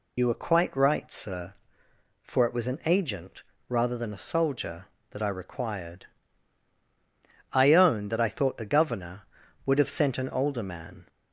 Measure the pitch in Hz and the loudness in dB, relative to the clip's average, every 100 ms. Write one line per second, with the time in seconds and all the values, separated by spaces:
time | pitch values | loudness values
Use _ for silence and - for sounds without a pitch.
0 | _ - 123 117 - 165 180 135 139 151 | _ -2 0 0 2 2 2 2 2 2
1 | - - - 90 92 - _ _ _ _ | -4 -8 -6 -6 -8 -14 _ _ _ _
2 | _ _ - 135 120 120 117 127 - 190 | _ _ -4 0 2 0 -4 -4 0 0
3 | 151 95 90 - _ _ _ 120 120 120 | 0 -6 -10 -20 _ _ _ 0 0 -2
4 | 113 104 - 165 160 131 98 85 - _ | -4 -6 -4 0 0 -2 -8 -8 -16 _
5 | _ 104 104 92 - - 117 101 85 87 | _ -4 -2 -2 -8 -6 -4 -4 -8 -12
6 | - _ _ _ _ _ _ _ _ _ | -20 _ _ _ _ _ _ _ _ _
7 | _ _ _ _ _ 135 135 165 180 110 | _ _ _ _ _ 2 6 6 6 2
8 | 104 110 113 - 135 - 104 147 160 110 | -2 0 0 2 -2 0 0 2 2 -2
9 | 87 95 _ _ - _ - 139 135 - | -6 -12 _ _ -20 _ 0 2 2 2
10 | 143 131 131 131 143 131 98 85 85 87 | 0 0 -4 -2 -2 -2 -6 -8 -12 -16
11 | 87 _ _ | -20 _ _